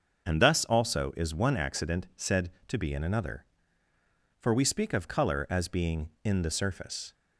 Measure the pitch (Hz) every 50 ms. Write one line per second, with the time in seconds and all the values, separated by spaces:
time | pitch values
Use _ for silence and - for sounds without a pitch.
0 | _ _ _ _ _ 85 80 78 113 143 160 - - - 113 117 117 - - 73
1 | 69 69 - - 85 80 80 78 110 139 143 92 73 67 - - 82 80 85 92
2 | - - _ - - - 101 92 90 85 - _ _ - - 110 90 73 71 69
3 | 78 85 104 117 92 67 53 - - _ _ _ _ _ _ _ _ _ _ _
4 | _ _ _ _ _ _ _ _ - 123 110 123 139 - - - 214 214 - 104
5 | - - - 160 147 98 71 71 71 - 90 90 87 - - 92 85 82 82 80
6 | 78 80 _ _ _ 107 98 92 85 80 - - 98 98 92 - - - - -
7 | - - _ _ _ _ _